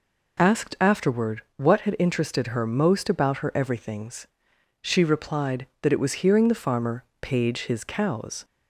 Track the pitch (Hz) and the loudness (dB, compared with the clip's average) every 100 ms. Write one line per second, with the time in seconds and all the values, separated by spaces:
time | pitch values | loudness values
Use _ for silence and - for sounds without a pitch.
0 | _ _ _ - 180 220 - - 190 208 | _ _ _ 2 4 4 -4 0 2 2
1 | 147 120 110 110 _ - 143 214 208 - | 0 0 -2 -4 _ 0 2 4 2 0
2 | 175 - 151 - 117 120 113 120 160 196 | 0 0 -2 -2 -2 -2 -2 2 2 2
3 | - - 139 139 151 - 131 117 - 104 | 0 0 0 0 -2 -2 -2 -4 -6 -8
4 | 110 - - _ _ _ _ _ - 190 | -10 -14 -20 _ _ _ _ _ -2 2
5 | 165 151 - 151 139 127 131 _ 151 135 | 4 2 0 -4 -2 -4 -8 _ 0 2
6 | 135 - 185 208 226 220 - 120 117 117 | 0 0 2 4 4 0 -2 -2 -2 -6
7 | _ _ - 127 120 123 - 113 - - | _ _ -4 0 0 -2 -4 -6 -6 -4
8 | 208 113 - - - _ | -2 -4 -8 -14 -16 _